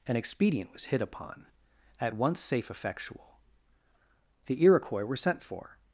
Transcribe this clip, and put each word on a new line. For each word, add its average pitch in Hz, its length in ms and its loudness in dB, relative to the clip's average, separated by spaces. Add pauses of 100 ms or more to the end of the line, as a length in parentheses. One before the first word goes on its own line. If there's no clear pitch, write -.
An 123 80 0
expedient 123 580 0
was - 120 -10
hit 131 160 0
upon, - 460 -8 (520)
at 113 160 -2
once 135 260 0
safe - 320 -2
effectual. - 680 -10 (1040)
The 131 180 0
Iroquois 143 400 6
were 123 140 -4
sent 175 260 -2
for. - 380 -14 (140)